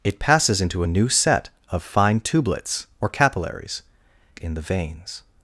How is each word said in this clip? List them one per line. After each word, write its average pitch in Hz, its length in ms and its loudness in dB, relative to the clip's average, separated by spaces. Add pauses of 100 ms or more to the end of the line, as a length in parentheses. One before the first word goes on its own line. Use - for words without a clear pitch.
It 101 140 0
passes 143 440 2
into 87 220 0
a 87 40 2
new 92 240 2
set - 400 2 (240)
of 85 100 -2
fine 104 380 2
tubelets - 640 -2 (140)
or 107 80 -2
capillaries, - 720 -2 (560)
in 82 160 -6
the 80 60 -4
veins. 82 640 -6 (180)